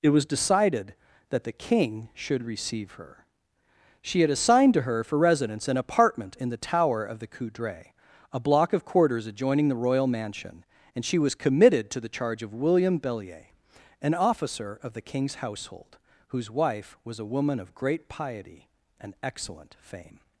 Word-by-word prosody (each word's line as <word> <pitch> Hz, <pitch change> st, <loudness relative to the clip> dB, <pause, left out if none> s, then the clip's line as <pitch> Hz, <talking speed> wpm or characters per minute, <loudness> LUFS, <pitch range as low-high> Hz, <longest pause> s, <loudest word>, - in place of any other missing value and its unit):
It 150 Hz, -, +6 dB
was 145 Hz, -1 st, +5 dB
decided 190 Hz, +7 st, +2 dB, 0.3 s
that -, -, -2 dB
the -, -, -7 dB
king 115 Hz, -, -1 dB
should 135 Hz, -4 st, -3 dB
receive 110 Hz, -2 st, -6 dB
her. -, -, -20 dB, 0.8 s
She 180 Hz, -, +1 dB
had 160 Hz, -3 st, +5 dB
assigned 245 Hz, -, +7 dB
to -, -, +3 dB
her 120 Hz, -3 st, -2 dB
for 150 Hz, +6 st, -2 dB
residence 140 Hz, -10 st, +2 dB
an 135 Hz, -1 st, +1 dB
apartment 130 Hz, -, +2 dB
in 125 Hz, -1 st, -4 dB
the 120 Hz, -, -6 dB
tower 160 Hz, -10 st, +1 dB
of 115 Hz, -, -11 dB
the 115 Hz, -, -11 dB
Coudray, 115 Hz, 0 st, -9 dB, 0.4 s
a 130 Hz, -, -3 dB
block 145 Hz, -, +3 dB
of 190 Hz, -6 st, +1 dB
quarters 130 Hz, -, +3 dB
adjoining 135 Hz, +7 st, +1 dB
the 135 Hz, -, +1 dB
royal 130 Hz, +3 st, +1 dB
mansion, 105 Hz, -7 st, -6 dB, 0.3 s
and 120 Hz, -, -6 dB
she 170 Hz, -, +1 dB
was 140 Hz, -4 st, +1 dB
committed 145 Hz, -, +5 dB
to 130 Hz, -, -4 dB
the 115 Hz, -2 st, -10 dB
charge 115 Hz, -1 st, -5 dB
of 110 Hz, -2 st, -10 dB
William 175 Hz, +7 st, +3 dB
Bellier, 115 Hz, -10 st, -7 dB, 0.6 s
an 150 Hz, +3 st, +1 dB
officer 155 Hz, -, -1 dB
of 125 Hz, -, -11 dB
the 115 Hz, -, -10 dB
king's 135 Hz, +3 st, -5 dB
household, 105 Hz, -1 st, -11 dB, 0.3 s
whose 120 Hz, -4 st, -6 dB
wife 110 Hz, -6 st, -2 dB
was 115 Hz, -1 st, -11 dB
a 110 Hz, -, -8 dB
woman 140 Hz, +4 st, -1 dB
of 90 Hz, -4 st, -16 dB
great 150 Hz, +4 st, -3 dB
piety 125 Hz, -10 st, -11 dB, 0.3 s
and -, -, -14 dB
excellent -, -, -9 dB
fame. -, -, -18 dB
130 Hz, 175 wpm, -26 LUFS, 115-155 Hz, 0.8 s, assigned